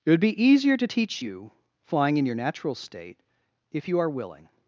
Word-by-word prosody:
It - - 0
would 165 +1 +6
be 215 +2 +1
easier 275 +1 +6
to 245 -1 -1
teach 225 -1 -3
you 100 +2 -11 0.3
flying 145 -2 +1
in 140 -2 +1
your 120 - -4
natural 135 +7 -5
state - - -15 0.5
if 155 +3 -7
you 175 -1 -1
are 165 -2 0
willing. 90 - -11
155 Hz, 205 wpm, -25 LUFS, -, 0.5 s, would